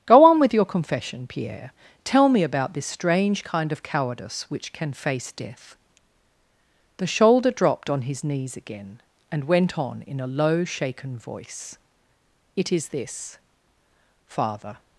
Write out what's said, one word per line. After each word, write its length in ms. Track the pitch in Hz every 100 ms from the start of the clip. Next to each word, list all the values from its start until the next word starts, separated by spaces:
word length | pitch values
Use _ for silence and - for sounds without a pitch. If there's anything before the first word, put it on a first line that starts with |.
"Go 180 | - 247
on 160 | 320 320
with 140 | 269
your 120 | 220
confession, 600 | 190 180 156 135 - 127 123
Pierre. 460 | - 113 107 131 _ - _
Tell 240 | - 262 277
me 160 | 247
about 300 | 156 139 131
this 120 | 147
strange 580 | - - 175 175 202 202
kind 280 | - 165 156
of 120 | 151
cowardice 600 | - 151 127 120 95 - -
which 240 | 151 -
can 200 | - 156
face 380 | 131 151 127 -
death." 440 | - 117 120 - - _ _ _ _ _ _ _ _ _ _ _ -
The 100 | 180
shoulder 420 | - 220 247 254
dropped 400 | 240 170 131 -
on 120 | 143
his 220 | 123 135
knees 340 | 151 139 131 -
again, 440 | - 107 98 107 _ _ _
and 140 | 151
went 320 | 139 175 180 -
on 240 | 127 113
in 160 | - 139
a 80 | 127
low, 380 | 135 156 165
shaken 520 | 175 - 139 127 135 123
voice: 600 | - 107 - - - - _ _ _ _ _ _ _
"It 160 | - 180
is 180 | 175 -
this. 500 | 147 110 - - - _ _ _ _ _ _ _ _ _
Father. 540 | - 113 107 104 - _